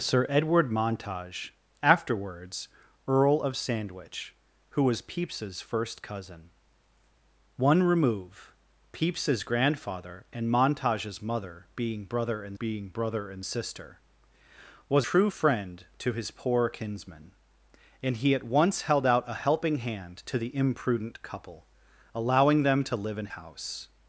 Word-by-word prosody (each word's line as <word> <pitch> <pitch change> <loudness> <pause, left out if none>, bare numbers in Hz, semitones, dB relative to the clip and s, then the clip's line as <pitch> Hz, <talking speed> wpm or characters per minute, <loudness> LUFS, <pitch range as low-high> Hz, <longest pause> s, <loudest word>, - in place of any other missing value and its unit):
Sir 130 0 +3
Edward 155 0 +4
Montage 105 -5 -3 0.3
(afterwards 90 -1 +2 0.4
Earl 135 +2 +5
of 135 -2 -1
Sandwich), 105 -9 -5 0.4
who 145 - 0
was 125 -4 +3
Pepys's 110 - -6
first 115 0 -4
cousin 90 -5 -12 1.1
one 145 +8 +6
remove 115 - +1 0.4
(Pepys's 155 - 0
grandfather 120 - -1
and 115 -1 -3
Montage's 120 -5 +2
mother 95 -6 -6
being 115 -4 -4
brother 115 -1 -2
and 100 0 -11
being 105 -4 -5
brother 110 0 -4
and 95 0 -9
sister), - - -6 0.9
was 140 -3 +3
true 185 - +5
friend 100 - 0
to 125 0 -2
his 115 -2 -5
poor 120 -2 +1
kinsman, 95 -7 -10 0.7
and 130 -3 -1
he 140 +2 +4
at 130 - -2
once 150 +11 +3
held 145 -4 +3
out 125 0 +5
a 120 - -6
helping 155 +3 +1
hand 100 -7 -7
to 130 - -2
the 120 +3 -4
imprudent 125 -4 -1
couple, - - -13 0.5
allowing 135 +6 +5
them 140 0 +4
to 120 - -2
live 105 0 -5
in 105 -1 -7
house. 80 -1 -9
115 Hz, 130 wpm, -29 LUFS, 100-135 Hz, 1.1 s, one